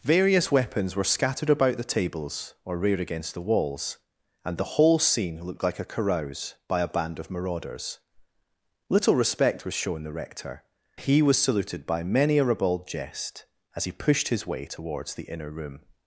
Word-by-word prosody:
Various 185 Hz, +5 st, +5 dB
weapons 105 Hz, -9 st, +1 dB
were 100 Hz, -, +1 dB
scattered 130 Hz, +8 st, +1 dB
about 135 Hz, -4 st, +4 dB
the 120 Hz, -, -4 dB
tables 80 Hz, -10 st, -3 dB
or 90 Hz, -, -4 dB
reared 100 Hz, +2 st, +1 dB
against 85 Hz, -2 st, -5 dB
the 85 Hz, -, -6 dB
walls, 75 Hz, -8 st, -1 dB, 0.4 s
and 90 Hz, -2 st, -5 dB
the -, -, -4 dB
whole 160 Hz, +1 st, +8 dB
scene 90 Hz, -, +2 dB
looked 90 Hz, +1 st, -9 dB
like -, -, 0 dB
a -, -, -5 dB
carouse 75 Hz, -6 st, -3 dB
by 90 Hz, -1 st, 0 dB
a 85 Hz, -, 0 dB
band 80 Hz, 0 st, -3 dB
of -, -, -9 dB
marauders. 90 Hz, -2 st, -5 dB, 0.9 s
Little -, -, +5 dB
respect -, -, +2 dB
was -, -, -5 dB
shown 80 Hz, -, -2 dB
the 75 Hz, -1 st, -9 dB
rector, 80 Hz, -, -9 dB, 0.3 s
he 140 Hz, +2 st, +4 dB
was 140 Hz, -2 st, +6 dB
saluted 125 Hz, -9 st, 0 dB
by 85 Hz, 0 st, -1 dB
many 145 Hz, -, +3 dB
a -, -, +4 dB
ribald 90 Hz, -7 st, 0 dB
jest -, -, -7 dB, 0.3 s
as -, -, -1 dB
he 90 Hz, -, -3 dB
pushed 145 Hz, +9 st, +2 dB
his 120 Hz, -4 st, -2 dB
way -, -, -5 dB
towards 80 Hz, -3 st, -7 dB
the -, -, -11 dB
inner 75 Hz, -2 st, -8 dB
room. 75 Hz, -2 st, -10 dB
90 Hz, 180 wpm, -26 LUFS, 85-135 Hz, 0.9 s, whole